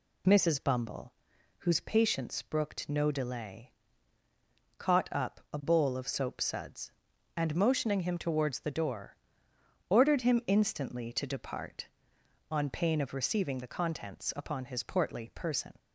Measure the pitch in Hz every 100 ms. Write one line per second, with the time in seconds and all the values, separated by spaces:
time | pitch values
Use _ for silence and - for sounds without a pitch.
0 | _ _ 180 202 170 143 147 123 113 85
1 | - _ _ _ _ _ 175 165 - 220
2 | 226 - - - - 156 151 - - 147
3 | 151 139 123 123 107 101 120 _ _ _
4 | _ _ _ _ _ _ _ _ - 180
5 | - 147 127 - _ 147 147 165 143 127
6 | 127 - 131 - - 101 80 - - _
7 | _ _ _ - 165 151 208 262 226 202
8 | 175 175 - 156 151 - 151 139 156 107
9 | 101 _ _ _ _ _ _ _ _ 208
10 | 277 285 240 240 - 202 214 - 131 123
11 | 117 - 127 131 - - 80 - - _
12 | _ _ _ _ _ 156 143 - 165 156
13 | 139 135 - 214 151 131 120 - 170 160
14 | 101 90 - - - 139 127 123 - 190
15 | 156 123 113 - 170 143 - - _